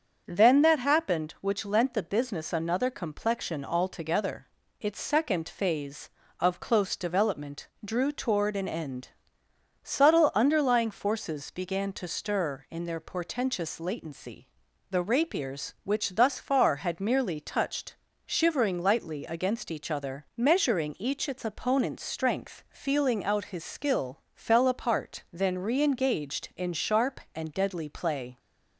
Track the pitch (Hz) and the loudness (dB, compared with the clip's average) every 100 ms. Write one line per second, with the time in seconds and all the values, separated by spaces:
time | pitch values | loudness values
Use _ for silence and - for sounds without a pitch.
0 | _ _ - 175 226 277 320 302 247 311 | _ _ -8 6 8 8 6 4 2 0
1 | - 170 156 - 196 202 202 208 254 - | 2 -2 -2 -4 -4 -2 0 2 2 0
2 | 170 208 262 175 156 165 165 180 254 254 | 0 -2 0 -4 -2 -2 0 0 -2 -4
3 | 160 147 226 233 - 147 139 170 185 - | -8 -2 -2 -2 -4 -6 -2 -2 -2 -4
4 | 156 175 202 - - _ _ _ 208 - | -2 0 0 -8 -16 _ _ _ -8 -6
5 | - 302 320 180 165 - 190 156 143 143 | 0 0 2 -2 -2 -4 -2 -2 -4 -12
6 | - _ _ _ 180 175 - 226 196 - | -18 _ _ _ 0 0 0 2 2 -4
7 | 175 180 220 151 143 143 - _ 196 226 | 0 2 2 0 -6 -10 -16 _ -4 0
8 | 277 294 - 202 208 202 190 165 147 127 | 0 -2 0 2 2 0 -2 -4 -4 -6
9 | - _ _ _ _ _ _ _ - - | -10 _ _ _ _ _ _ _ -12 4
10 | 285 330 320 - 269 311 277 240 226 - | 6 8 4 4 4 4 4 2 0 -2
11 | 202 214 - 151 - - 185 190 196 - | -2 -2 -4 -6 -6 -8 -4 -2 -2 -4
12 | 175 - - 208 160 139 _ 165 170 165 | -8 -6 -2 0 0 -4 _ -6 -4 -6
13 | - 185 175 - 254 - 160 - 170 226 | -4 -6 -4 -2 -2 -2 -6 -4 -4 -4
14 | 156 143 123 - - _ _ _ _ 185 | -8 -10 -14 -14 -20 _ _ _ _ -2
15 | 180 262 330 185 135 139 - _ 190 208 | 2 0 0 -4 -4 -8 -10 _ -2 -2
16 | - 185 262 - - 277 196 143 175 165 | 0 4 2 2 0 4 4 2 -2 -2
17 | 202 262 233 151 - 247 - - - _ | 0 2 0 -4 -2 -2 -2 -4 -12 _
18 | _ _ - - 330 302 214 180 180 233 | _ _ -6 2 2 4 2 2 2 2
19 | - 151 139 170 185 226 - 156 - 147 | 0 -8 -6 -2 0 -2 -4 -8 -2 -2
20 | 139 139 - - 254 370 269 185 151 147 | -2 -8 -10 0 2 4 4 2 0 -2
21 | 233 277 - 262 220 - 247 269 175 139 | -4 -2 -4 -4 -6 -4 0 2 0 -4
22 | - - 262 151 - - _ - - 285 | -10 -2 0 0 -6 -20 _ -8 -2 2
23 | 277 220 - 208 - 175 - - 294 214 | 2 0 0 -2 -4 -10 -10 -6 0 0
24 | 127 135 _ _ - 226 262 247 - 175 | -2 -8 _ _ 2 4 4 0 0 -2
25 | - - _ 170 190 185 196 262 294 262 | -2 -16 _ -2 -2 0 -2 0 0 2
26 | 262 180 143 - - - 180 170 - 214 | 0 0 -4 -8 -10 -6 -4 -2 0 0
27 | 254 - - - 160 185 196 180 151 - | 0 -4 -12 -8 -6 -2 -2 -2 -8 -4
28 | 170 143 127 127 _ _ _ | -2 -2 -6 -12 _ _ _